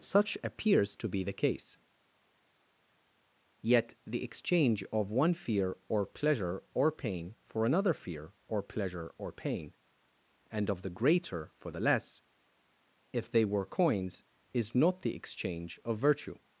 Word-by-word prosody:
Such 205 +2 +3
appears 105 - +3
to 115 - -3
be 95 -1 -1
the 100 - -3
case. 100 - -1 1.8
Yet 120 +1 +4
the - - -3
exchange 130 - +2
of 105 -2 0
one 150 +10 +4
fear 100 - -1
or 105 -3 +1
pleasure 100 -13 0
or 145 +5 +4
pain 100 - -5
for 110 0 -1
another 175 - +4
fear 80 - -9
or 105 -3 -1
pleasure 90 -5 -5
or - - -6
pain, - - -5 0.7
and 105 -2 0
of 95 -2 -4
the 95 - -4
greater 110 - +1
for - - -10
the - - -8
less, - - +1 0.9
if 115 -1 -2
they 115 -2 +5
were 100 -1 0
coins, 100 - +1 0.3
is 120 -3 0
not 175 +8 +4
the - - -1
exchange 85 -1 -6
of 115 -2 -1
virtue. 145 +3 +2
110 Hz, 145 wpm, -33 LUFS, 95-145 Hz, 1.8 s, they